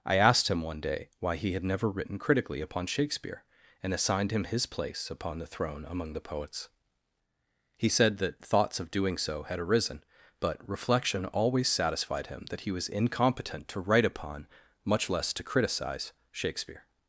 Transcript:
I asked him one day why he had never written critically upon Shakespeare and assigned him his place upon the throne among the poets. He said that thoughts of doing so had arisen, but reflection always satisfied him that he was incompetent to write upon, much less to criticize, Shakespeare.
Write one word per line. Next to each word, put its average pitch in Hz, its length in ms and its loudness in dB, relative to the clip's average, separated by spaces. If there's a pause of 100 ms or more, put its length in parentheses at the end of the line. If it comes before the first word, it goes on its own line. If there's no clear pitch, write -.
I 95 100 2
asked 107 340 6
him 85 120 2
one 80 200 -6
day 76 280 -4 (100)
why 87 160 0
he 82 180 -2
had 87 100 -2
never 95 260 0
written 95 300 -4
critically 123 420 0
upon 92 260 -4
Shakespeare - 560 -4 (400)
and 95 100 0
assigned 98 380 2
him 110 140 0
his 117 200 0
place - 460 -6
upon 82 280 -6
the 82 60 -6
throne 76 420 -6
among 80 260 -6
the 76 80 -6
poets. - 480 -8 (1080)
He 113 120 2
said 107 280 6
that 92 260 -4
thoughts - 360 2
of 82 120 -6
doing 95 260 0
so 76 260 -2
had 92 160 -4
arisen, 92 440 0 (360)
but 80 180 0 (100)
reflection 101 580 0
always 127 420 2
satisfied 78 600 0
him - 220 -10
that - 120 -6
he 101 100 -2
was 90 160 -2
incompetent - 840 0
to 101 100 -6
write 107 260 6
upon, 73 420 -4 (360)
much 104 260 2
less 85 240 0
to - 100 -6
criticize, - 680 0 (180)
Shakespeare. - 540 -6 (220)